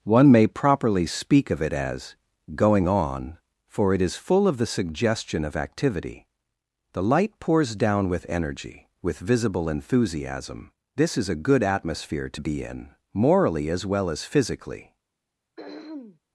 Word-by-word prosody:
One 125 +7 +8
may 110 -3 +9
properly 120 -12 +2
speak 140 - +2
of - - -3
it 75 - -2
as 65 -3 -6 0.4
"going 105 -4 +4
on," 80 -6 -2 0.3
for 95 -2 0
it 95 - 0
is 90 -3 0
full 195 +2 +2
of 180 - +1
the 120 - 0
suggestion 100 -3 -3
of 75 - -9
activity; - - -4 0.7
the 90 - -4
light 200 - +1
pours 160 - +1
down 100 -3 +1
with 90 -1 -4
energy, 80 -6 -7
with - - -4
visible 95 -5 -1
enthusiasm. 75 - -3 0.3
This 155 -1 +1
is 105 -6 -3
a 80 -5 -5
good 140 -1 +4
atmosphere 85 -8 -3
to 75 - -11
be 75 -2 -5
in, 60 0 -13 0.2
morally 110 - +2
as 90 +4 -4
well 100 -1 -1
as 75 - -5
physically. - - -3
95 Hz, 145 wpm, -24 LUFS, 75-120 Hz, 0.7 s, may